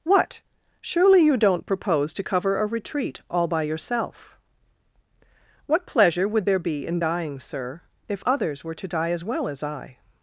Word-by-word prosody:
"What! 390 +5 +3 0.4
Surely 370 0 +6
you 300 -4 +5
don't 195 -6 +2
propose 170 -6 0
to 195 - -3
cover 195 +1 0
a 215 - +1
retreat 230 +6 -4
all 175 -1 +1
by 160 -1 0
yourself?" 155 +10 -4 1.3
"What 325 +4 +2
pleasure 190 - +4
would 215 -2 -1
there 195 -2 +3
be 160 -5 -4
in 170 +1 -2
dying, 160 -4 -2
sir, 135 +1 -7 0.3
if 200 -2 -5
others 170 - 0
were 165 0 -6
to 190 +4 -8
die 170 -1 -1
as 170 -1 -3
well 245 - -2
as 140 0 -7
I?" 150 -3 -7
180 Hz, 170 wpm, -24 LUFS, 160-225 Hz, 1.3 s, Surely